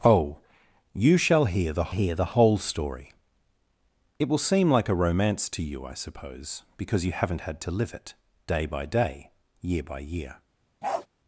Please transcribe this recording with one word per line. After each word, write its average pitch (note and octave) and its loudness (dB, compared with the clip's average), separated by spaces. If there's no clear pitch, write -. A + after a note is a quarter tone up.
Oh, E2 6
you D3 6
shall D#3+ 4
hear F2 0
the E2 -2
hear F2+ -2
the E2+ -2
whole A2+ 6
story. C#2 -6
It D3+ -2
will D3 -2
seem F#3+ 2
like A#2+ 2
a G2 2
romance F2+ 0
to - -8
you, C#2+ -8
I C2 -12
suppose, - -14
because F#2+ -2
you F#2 0
haven't F2+ -4
had D#2 -10
to F2 -8
live G#2 -4
it, - -18
day D#2+ -2
by C#2+ -6
day, D#2 -4
year F2 -4
by C#2 -12
year. D2 -10